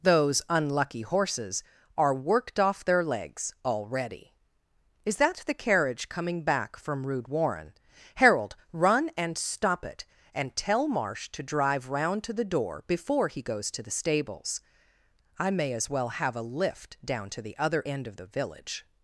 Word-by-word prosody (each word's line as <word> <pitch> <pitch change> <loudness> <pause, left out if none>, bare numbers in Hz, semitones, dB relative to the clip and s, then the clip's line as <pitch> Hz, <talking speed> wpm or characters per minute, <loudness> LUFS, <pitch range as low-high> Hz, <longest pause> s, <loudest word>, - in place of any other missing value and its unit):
Those 155 -6 +6
unlucky 145 -7 +1
horses 120 - 0 0.3
are 145 -3 +4
worked 205 - +1
off 195 0 +3
their 180 -1 +5
legs 150 - -4
already. 120 +4 -3 0.7
Is 215 0 0
that 300 +6 +4
the 295 - 0
carriage 170 - +2
coming 175 -1 -4
back - - +1
from 140 -3 -5
Rood 130 -3 -3
Warren? 130 - -1 0.4
Harold, 105 - +7 0.2
run 215 - +4
and 165 -1 -2
stop 180 0 0
it, - - -10 0.3
and 130 -3 -4
tell 225 +8 +2
Marsh 280 - -3
to 150 - -9
drive 140 -2 +1
round 160 +9 0
to 230 - -5
the 235 +2 -1
door 190 -5 -2
before 180 +11 +1
he 140 - -9
goes 105 -2 -3
to - - -7
the - - -15
stables. 150 -3 -1 0.8
I 190 - +1
may 155 -8 0
as 115 -2 -1
well 130 -4 -1
have 125 +1 -1
a 115 - -4
lift 135 +12 -4
down 115 -8 -4
to 120 - -7
the 105 -2 -11
other 155 0 +1
end 140 -4 -5
of 105 - -13
the 90 +1 -14
village." - - -6
150 Hz, 165 wpm, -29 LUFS, 130-185 Hz, 0.8 s, Harold